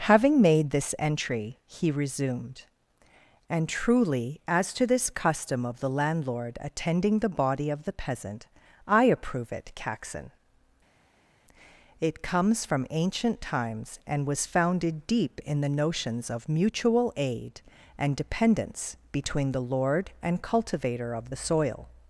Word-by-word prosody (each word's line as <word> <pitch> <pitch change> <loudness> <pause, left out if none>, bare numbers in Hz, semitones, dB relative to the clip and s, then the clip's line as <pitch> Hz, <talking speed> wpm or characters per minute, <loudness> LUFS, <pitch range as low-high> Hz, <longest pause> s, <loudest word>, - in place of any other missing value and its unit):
Having 250 +6 +8
made 155 -6 +6
this 140 -1 0
entry, 130 -6 -2
he 170 -3 -1
resumed 135 -3 -4 0.8
"And 160 -2 -1
truly, 155 - +2
as 180 +2 +2
to 250 - +2
this 255 +1 +3
custom 140 -5 -1
of 120 0 -6
the 135 -1 -2
landlord 135 -5 -2
attending 180 +8 0
the 230 - +1
body 140 -2 0
of 145 0 -4
the 195 - -5
peasant, 115 - -8 0.4
I 215 +4 +7
approve 130 - +2
it, - - -10
Caxon. - - -8 1.7
It 160 -1 -2
comes 195 +5 +2
from 135 -5 -1
ancient 190 +8 0
times, 115 -2 -5
and 145 -1 -1
was 145 0 0
founded 170 -3 +1
deep 225 - 0
in 150 0 -1
the 145 0 0
notions 145 -6 -1
of 115 0 -7
mutual 230 +8 +2
aid 125 - -4 0.4
and 145 0 +1
dependence 220 - 0 0.2
between 140 -1 -1
the 130 0 -2
lord 135 +8 0
and 175 +1 -1
cultivator 130 - -1
of 115 +2 -8
the 135 - -8
soil. 145 - -1
150 Hz, 135 wpm, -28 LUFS, 130-180 Hz, 1.7 s, Having